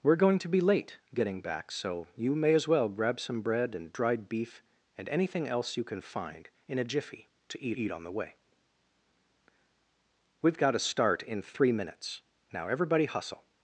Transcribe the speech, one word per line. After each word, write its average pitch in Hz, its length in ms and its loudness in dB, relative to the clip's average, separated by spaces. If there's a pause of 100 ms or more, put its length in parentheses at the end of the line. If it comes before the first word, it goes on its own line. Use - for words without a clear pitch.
We're 151 120 8
going 190 240 6
to 175 100 -6
be 185 120 4
late 185 360 2 (160)
getting 101 280 0
back, 82 300 -6
so 87 440 -4
you 120 180 0
may 156 200 4
as 160 140 2
well 147 220 2
grab 110 300 -2
some 117 220 -4
bread 113 340 0
and 82 180 -10
dried 117 340 0
beef 113 360 -6 (340)
and - 120 -10
anything 170 380 -2
else 120 300 -2
you 123 60 -2
can 98 180 -6
find 82 480 -10 (180)
in 127 120 -4
a 127 40 -2
jiffy 127 440 -6 (220)
to - 140 -10
eat 117 140 -4
eat 104 140 -2
on 82 120 -8
the 85 80 -10
way. 92 240 -6 (2000)
We've 160 160 2
got 139 140 4
to 117 80 0
start 107 440 2
in 107 180 -6
three 123 320 2
minutes. - 480 -6 (320)
Now 85 160 -6
everybody 156 360 2
hustle. - 400 -6 (200)